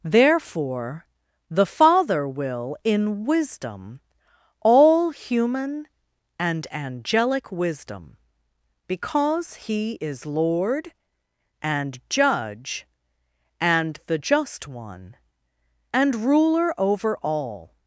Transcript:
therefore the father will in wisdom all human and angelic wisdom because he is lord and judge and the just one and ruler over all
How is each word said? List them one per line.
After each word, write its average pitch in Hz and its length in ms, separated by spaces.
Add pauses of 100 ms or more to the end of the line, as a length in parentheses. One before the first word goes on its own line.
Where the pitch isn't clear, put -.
therefore 160 1000 (440)
the 185 160
father 311 640
will 131 560
in 208 400
wisdom 127 760 (640)
all 311 480
human 269 800 (500)
and 165 340
angelic 156 800
wisdom 151 640 (720)
because 294 800
he 214 320
is 147 260
lord 170 680 (680)
and 143 460
judge 135 760 (760)
and 165 460
the 160 120
just 208 520
one 107 480 (760)
and 269 220
ruler 311 640
over 202 380
all 131 560 (140)